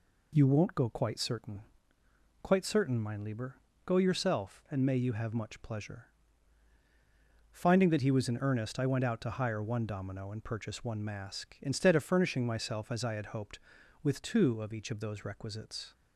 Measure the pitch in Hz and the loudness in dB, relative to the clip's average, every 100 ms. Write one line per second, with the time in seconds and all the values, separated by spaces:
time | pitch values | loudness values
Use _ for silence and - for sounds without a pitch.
0 | _ _ _ 151 135 139 165 - 120 - | _ _ _ 4 6 6 4 0 -2 0
1 | 113 - - 117 - 101 107 _ _ _ | -4 -2 -6 -6 -8 -14 -14 _ _ _
2 | _ _ _ _ - 190 - 214 160 120 | _ _ _ _ 0 0 2 0 2 0
3 | 107 104 104 107 127 - _ _ - 185 | -2 -4 -6 -6 -10 -12 _ _ 2 4
4 | 185 180 190 139 95 - _ 139 135 131 | 4 2 0 0 -2 -14 _ 0 2 2
5 | 123 110 113 117 107 - - 110 - 104 | 0 -2 -4 -4 -6 -12 -10 -10 -10 -16
6 | - _ _ _ _ _ _ _ _ _ | -18 _ _ _ _ _ _ _ _ _
7 | _ _ _ _ _ - 175 185 185 156 | _ _ _ _ _ 0 4 6 6 4
8 | 131 131 127 120 139 127 110 - 131 131 | 4 4 2 0 0 0 -2 -2 0 0
9 | 127 117 120 104 123 107 107 120 107 101 | 0 -4 -6 -2 -2 -2 -2 -2 -2 -6
10 | 95 95 98 107 - 110 107 - 120 107 | -8 -10 -10 -10 -8 -8 -6 -8 -6 -4
11 | 104 101 98 - - - 139 131 185 160 | -6 -8 -10 -12 -14 -10 -6 4 6 6
12 | - 185 180 131 120 110 - 107 104 117 | 4 2 2 0 -2 -2 -4 -6 -6 -6
13 | 120 107 101 113 104 - _ - - _ | -4 -6 -8 -10 -10 -16 _ -20 -20 _
14 | 147 131 - 233 156 113 107 110 - 110 | -2 -2 0 4 4 2 -6 -8 -8 -6
15 | 110 104 104 98 113 110 110 - - _ | -6 -8 -10 -10 -10 -10 -10 -12 -12 _
16 | _ | _